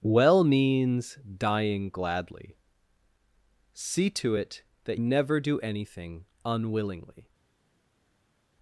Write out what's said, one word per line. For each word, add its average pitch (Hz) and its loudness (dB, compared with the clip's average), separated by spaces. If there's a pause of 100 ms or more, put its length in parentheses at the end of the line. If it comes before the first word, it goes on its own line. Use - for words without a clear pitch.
well 135 6
means 135 2 (200)
dying 104 -2
gladly. 90 -6 (1160)
See - -2
to 113 -2
it - -4 (240)
that 113 -4
never 135 2
do 147 -2
anything 95 -8 (200)
unwillingly. 110 -4 (1300)